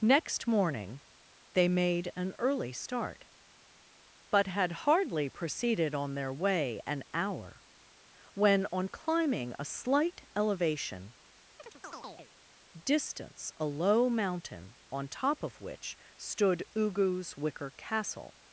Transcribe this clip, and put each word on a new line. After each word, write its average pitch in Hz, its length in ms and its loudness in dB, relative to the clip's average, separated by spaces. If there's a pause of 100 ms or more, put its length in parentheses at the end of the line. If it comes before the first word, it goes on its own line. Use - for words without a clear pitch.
Next 262 440 2
morning 143 520 0 (540)
they 180 140 4
made 180 480 2
an 185 240 -4
early 240 320 0
start, 208 540 -6 (1040)
but 202 160 4
had 180 380 -2
hardly 254 440 2
proceeded 170 640 0
on 143 220 -2
their 135 180 -2
way 151 540 0
an 139 160 -4 (100)
hour 156 500 -4 (720)
when, 196 400 6
on 185 160 0
climbing 269 680 0
a 143 60 -4
slight 294 580 0 (120)
elevation, 160 800 0 (1700)
distance - 720 -2
a 156 80 -2
low 196 460 4
mountain 180 640 -4 (180)
on 139 160 -4
top - 340 -2
of - 160 -6
which - 380 -10 (220)
stood 190 460 0 (120)
Ugu's 190 640 0
wicker 147 400 -4
castle. - 560 -6 (180)